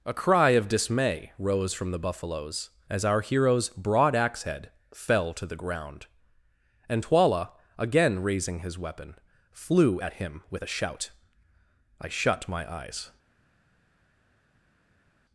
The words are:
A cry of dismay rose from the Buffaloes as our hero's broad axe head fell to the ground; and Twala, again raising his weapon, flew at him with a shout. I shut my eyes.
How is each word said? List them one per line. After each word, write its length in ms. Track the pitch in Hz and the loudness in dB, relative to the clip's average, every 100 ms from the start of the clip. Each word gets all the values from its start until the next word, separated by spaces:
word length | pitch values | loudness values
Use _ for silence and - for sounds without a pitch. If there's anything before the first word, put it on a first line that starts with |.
A 120 | - | -8
cry 360 | 120 - 185 147 | -2 2 6 8
of 160 | 120 101 | 6 4
dismay 640 | 110 - 120 131 82 - - | 0 2 2 2 -2 -8 -4
rose 380 | 98 98 95 | 0 2 0
from 160 | - 92 | -2 -4
the 80 | 87 | -2
Buffaloes 720 | 90 - 85 80 76 - - _ _ | -4 -4 -6 -6 -6 -10 -10 _ _
as 160 | 101 | -2
our 160 | 104 107 | 2 2
hero's 480 | 104 135 131 123 110 | 2 2 4 4 0
broad 460 | - 98 110 147 | -4 0 4 4
axe 280 | 117 117 - | 4 0 -2
head 280 | - 71 - _ _ | -8 -8 -12 _ _
fell 400 | - - 110 85 | -14 2 2 2
to 100 | 82 | -6
the 100 | 87 | -10
ground; 520 | 82 90 85 73 73 - _ _ _ _ _ _ _ - | -8 -6 -6 -8 -14 -20 _ _ _ _ _ _ _ -4
and 140 | 117 | -4
Twala, 520 | - 165 180 90 87 _ _ - | 2 4 4 2 -4 _ _ -6
again 460 | 117 147 165 95 | 0 2 2 2
raising 380 | 98 98 87 85 | 0 -2 -2 -6
his 180 | 90 87 | -8 -8
weapon, 380 | 82 - 73 - _ _ _ | -10 -10 -16 -18 _ _ _
flew 500 | - - 175 143 87 | -20 2 6 6 4
at 160 | 90 | -4
him 280 | - 90 76 _ | -6 -8 -10 _
with 140 | 92 | -10
a 40 | - | -6
shout. 440 | - 92 - - - _ _ _ _ _ _ _ _ | -6 -6 -6 -14 -14 _ _ _ _ _ _ _ _
I 80 | - | -10
shut 400 | - 127 95 - | -2 0 -2 -4
my 200 | 85 - | -8 -8
eyes. 440 | 82 64 - - _ _ _ _ _ _ _ _ _ _ _ _ _ _ _ _ _ _ _ _ _ _ | -10 -10 -14 -16 _ _ _ _ _ _ _ _ _ _ _ _ _ _ _ _ _ _ _ _ _ _